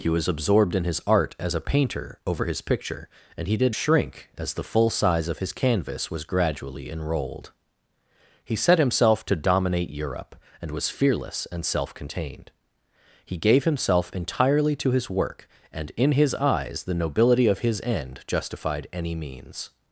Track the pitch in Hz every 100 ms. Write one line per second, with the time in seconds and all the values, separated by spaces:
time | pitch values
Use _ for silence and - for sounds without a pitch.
0 | 85 85 87 76 76 101 95 92 87 80
1 | - 107 78 - 87 82 - 143 135 -
2 | - - - 82 - - - 123 - -
3 | - - _ - 87 107 127 107 - 160
4 | 73 - - - 82 - - 113 113 -
5 | 101 82 80 - 92 - 131 113 76 69
6 | - 80 - 92 85 76 69 69 67 78
7 | 78 80 67 - - _ _ _ _ _
8 | _ _ _ _ - 113 - 170 135 -
9 | 117 110 - 92 92 92 90 87 87 73
10 | 73 - - - _ - 71 76 - -
11 | 139 95 57 - - 87 80 80 69 -
12 | 73 - 76 64 - _ _ _ _ _
13 | _ _ _ 87 104 131 160 147 - 90
14 | 87 95 87 - 127 147 151 143 135 127
15 | - 92 82 - - _ _ 80 76 -
16 | 143 139 147 - 139 85 64 62 - 87
17 | 82 73 120 123 113 98 120 110 - 98
18 | 65 - - 78 - - 78 73 69 90
19 | 85 82 73 65 67 - - _ _